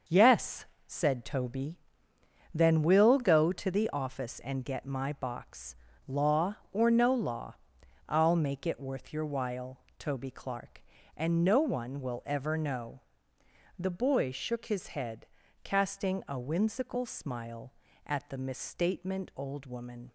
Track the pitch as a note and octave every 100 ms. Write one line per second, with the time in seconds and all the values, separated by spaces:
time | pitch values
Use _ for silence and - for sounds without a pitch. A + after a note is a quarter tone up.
0 | _ F3 A#3 A3 - - - _ _ -
1 | D3+ B2+ - C3+ B2+ C3 C#3+ E3+ _ _
2 | _ _ _ _ _ D#3 E3 D#3+ D3+ F#3+
3 | A3 C4+ G3 D#3+ D#3+ F#3+ F#3+ F3+ A3 C#3+
4 | C3 - A#2+ - C3 C3+ B2+ C3 C#3 C3+
5 | C3+ D3 B2+ A#2+ - - - - - -
6 | - C#3 D3 D3+ F3+ G#3 _ G3+ A#3 A#3
7 | A#3+ C4 D3+ A#2+ A#2+ - _ _ - -
8 | - D#3 D#3+ E3+ D3 C#3 E3+ - C3+ C3+
9 | - D3+ D#3 C#3 B2+ B2 B2+ C3 _ _
10 | D#3 C3+ C3 - - A#2+ - - - -
11 | - - E3 E3+ F3 A#3 D#4 C3+ A#2+ C#3
12 | B2+ A#2+ - C#3+ C#3+ D#3+ D3+ B2+ A#2 C3
13 | _ _ _ _ _ _ - - F#3 F3
14 | C4 C4 C3 C3 - A3+ - G3+ - D3+
15 | A#2+ A2+ - _ _ _ - G3 G3 -
16 | F#3+ F#3+ - C3+ B2 E3 G#3+ - B3 B3
17 | B3 - - A#2+ A#2 A#2 B2 _ _ _
18 | - C#3+ - C3 C3 B2+ - - F3 F#3+
19 | F#3 F#3+ F#3+ - C#3 C#3 C3+ B2 B2 A#2+
20 | B2